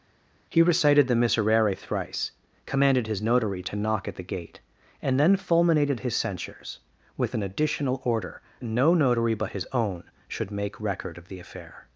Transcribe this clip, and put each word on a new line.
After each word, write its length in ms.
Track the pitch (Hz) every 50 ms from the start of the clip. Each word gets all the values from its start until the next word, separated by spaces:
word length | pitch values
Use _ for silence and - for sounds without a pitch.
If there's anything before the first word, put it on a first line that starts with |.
| _ _ _ _ _ _ _ _ _ _
He 120 | - 165
recited 460 | 165 175 160 - - 147 147 147 135 120
the 60 | 120
Miserere 600 | 117 120 113 - - 104 107 110 113 110 104 95
thrice, 560 | - - - 107 98 90 - - - - - _ _ _ _ _ _ _
commanded 420 | - - 135 139 139 131 127 113
his 140 | 113 110 95
notary 420 | 107 113 120 123 117 104 98 92 90
to 120 | - -
knock 320 | 104 104 110 110 98 - -
at 80 | 90
the 60 | -
gate 380 | 90 - 101 90 85 - - - _ _ _ _ _ _ _ _
and 200 | - 143 131 131
then 160 | 147 180 196
fulminated 640 | 190 - - 170 165 175 175 160 151 147 139 135 113
his 160 | 110 123 -
censures, 640 | - - 110 92 92 - - - - - - - - _ _ _ _ _ _ _
with 160 | - 127 110
an 100 | - 110
additional 580 | 101 98 98 - 156 147 - - 147 131 127 131
order 380 | - 123 117 113 98 82 - - _ _ _ _ 127
no 320 | 113 110 120 135 156 180
notary 400 | 170 143 127 120 117 117 117 113
but 160 | 104 107 92
his 160 | - 101 - -
own 300 | - 123 113 101 92 87 - _ _ _ _
should 220 | _ - - 113 98
make 300 | 104 101 101 101 - -
record 380 | 107 104 95 - - 90 82
of 100 | 85 85
the 100 | - 98
affair. 480 | 90 87 - - 90 82 82 - - - _ _